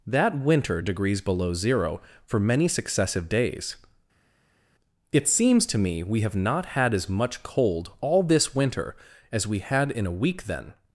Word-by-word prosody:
That 140 +2 +2
winter 140 - +2
degrees 100 +2 -2
below 90 -2 -2
zero 115 +8 0 0.3
for 110 - -1
many 120 +12 +3
successive 95 - -1
days. 115 +5 -2 1.4
It 145 -1 +3
seems 235 +6 +6
to 115 - -1
me 90 -4 -1
we 110 +5 -2
have 105 -2 -2
not 135 - 0
had 125 -4 +1
as 90 -4 -1
much 120 +6 -3
cold 100 -7 -1
all 190 +2 +3
this 160 -5 +3
winter 135 -2 -1 0.4
as 110 -2 -1
we 105 -2 -2
had 135 +7 0
in 110 -4 -4
a 85 - -4
week 155 - -2
then. - - -8
110 Hz, 165 wpm, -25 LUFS, 95-140 Hz, 1.4 s, seems